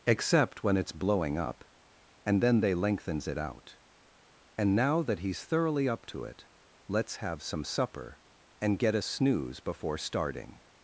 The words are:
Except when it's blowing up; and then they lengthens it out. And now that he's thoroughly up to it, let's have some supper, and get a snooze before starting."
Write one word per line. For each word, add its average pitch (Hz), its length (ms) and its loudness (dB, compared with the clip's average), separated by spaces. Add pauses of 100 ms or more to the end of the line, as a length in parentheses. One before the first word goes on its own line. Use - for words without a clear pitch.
Except - 560 2
when 98 140 4
it's 92 160 0
blowing 82 440 2
up; 69 260 -4 (640)
and 101 160 4
then 120 180 4
they 101 140 2
lengthens 90 520 -2
it 73 120 -4
out. 67 400 -10 (800)
And 101 180 4
now 143 260 2
that 113 180 -2
he's 92 240 -4
thoroughly 156 440 0
up 117 180 -2
to 65 180 -8
it, - 220 -12 (400)
let's 107 300 -2
have 85 260 -6
some 76 220 -6
supper, 67 560 -6 (400)
and 104 180 2
get 110 160 2
a 104 80 0
snooze 85 600 -2
before 82 360 -4
starting." 69 640 -6 (220)